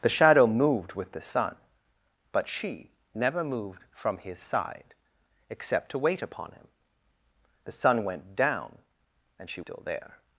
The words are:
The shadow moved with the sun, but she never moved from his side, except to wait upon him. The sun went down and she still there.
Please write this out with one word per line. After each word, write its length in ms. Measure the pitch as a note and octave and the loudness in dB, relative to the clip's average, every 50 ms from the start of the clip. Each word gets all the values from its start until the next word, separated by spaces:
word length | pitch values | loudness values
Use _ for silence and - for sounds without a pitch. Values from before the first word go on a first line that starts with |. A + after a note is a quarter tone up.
The 80 | - A2+ | 2 0
shadow 380 | - - D#3+ D#3 D3+ C#3+ B2 | 4 8 8 8 10 10 8
moved 460 | A2+ A2 A#2 C#3 D3+ C#3 G#2 F2+ F2 - | 6 6 2 2 2 2 0 -4 -6 -8
with 180 | F#2+ F#2 - | -8 -8 -8
the 100 | - - | -10 -14
sun, 340 | - - - B2 A2 - - - _ _ _ _ _ _ _ _ _ _ _ _ _ _ | -14 -4 -2 -2 -2 -2 -6 -12 _ _ _ _ _ _ _ _ _ _ _ _ _ _
but 160 | - G2+ - | -2 -2 -2
she 420 | - - - - G3 A#2+ D#2+ - - _ _ _ _ _ | -2 -8 -8 -6 -8 -10 -10 -14 -20 _ _ _ _ _
never 300 | G#2+ A#2+ C3 D3+ F3 E3 | -2 -2 -2 -2 -2 -6
moved 420 | D3 C3 A#2 G#2 G2 F#2 - - _ | -4 -6 -6 -6 -8 -12 -16 -20 _
from 260 | _ - - A2+ G2 | _ -4 -4 -4 -4
his 220 | F#2 - F#2+ F2+ - | -4 -10 -12 -12 -12
side, 560 | - - - A#2 F2 - - - - _ - _ _ _ _ _ _ _ _ _ _ _ | -8 -4 -2 -2 -2 -4 -10 -16 -18 _ -20 _ _ _ _ _ _ _ _ _ _ _
except 420 | A2 - - - B2 F#2+ - - | -12 -10 -4 -2 -2 -2 -2 -4
to 80 | - C3+ | -6 0
wait 220 | C3+ D#3+ F#3 - | 0 0 0 -2
upon 300 | - - - - E2+ - - | -8 -10 -10 -14 -14 -14 -16
him. 140 | - - _ _ _ _ _ _ _ _ _ _ _ _ _ _ _ _ _ _ _ _ | -20 -20 _ _ _ _ _ _ _ _ _ _ _ _ _ _ _ _ _ _ _ _
The 60 | - | -12
sun 320 | D3+ - - C3+ A#2+ A2+ G#2 | -6 2 4 4 4 4 0
went 320 | F#2+ F#2 D2+ F2+ F#2+ G2 | -2 -6 -8 -12 -10 -2
down 420 | A#2 C3 D3 C3 F#2 B1 - - - _ _ _ _ _ _ _ _ _ _ _ _ | 0 0 0 0 -4 -10 -12 -18 -20 _ _ _ _ _ _ _ _ _ _ _ _
and 100 | F#2+ F2 | -16 -14
she 120 | - F#2 | -12 -12
still 240 | E2+ - - - - | -12 -12 -14 -12 -8
there. 320 | - E2 - - - - - _ _ _ | -8 -8 -8 -8 -14 -20 -20 _ _ _